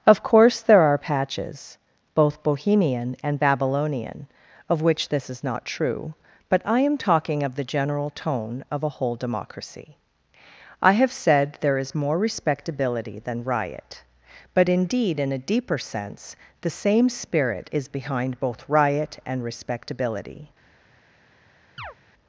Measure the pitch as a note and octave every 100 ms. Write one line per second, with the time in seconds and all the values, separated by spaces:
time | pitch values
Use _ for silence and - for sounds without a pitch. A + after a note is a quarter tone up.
0 | - G#3+ - A3 A#3 - - G3+ D#3 C#3+
1 | - C#3+ C#3 - E2 C#3+ - - _ _
2 | _ - D3 - D#3 C#3+ G3+ G#3 D#3+ B2
3 | A#2+ C3 D3 C#3+ C#3+ C3+ C3+ C#3 D3+ C3+
4 | - - C#3 _ _ - _ D#3+ D#3+ D#3
5 | - D3 - B2+ C3+ A#2 - - D3 -
6 | D#3 - _ _ _ F#3 - A#3+ C#4+ D4
7 | - D#3+ - D3 C#3+ B2+ C3 C#3+ C#3 C#3+
8 | D3 - E3 B2+ A2 B2 - D3 D3+ -
9 | B2+ A#2+ B2 A2 - - - - - _
10 | _ _ _ _ - - - - F#3 G#3
11 | B3+ - - C#3+ C#3+ - D3 C3+ C3+ D3+
12 | C#3+ E3 A3 - - C#3 - C#3 C3 A#2+
13 | A2 G2+ B2 A#2+ A#2+ A#2+ F#2 B1+ _ -
14 | _ _ _ - - F#3 F3+ F3+ F3+ B3+
15 | A3 D3+ C3+ C3+ C3 A#3 A#3+ D3 - A2
16 | G2+ A2 - - - _ E3+ - G3+ G#3+
17 | B3 - - E3 B2+ F#2 - D3+ B2+ C#3
18 | B2+ C3 C3 B2 C3 A#2 - D3+ C#3+ C#3+
19 | D3+ - - C3 A#2 - - A#2+ - C3
20 | B2 G#2 - - D3 _ _ _ _ _
21 | _ _ _ _ _ _ _ - E5 A#4+
22 | _ _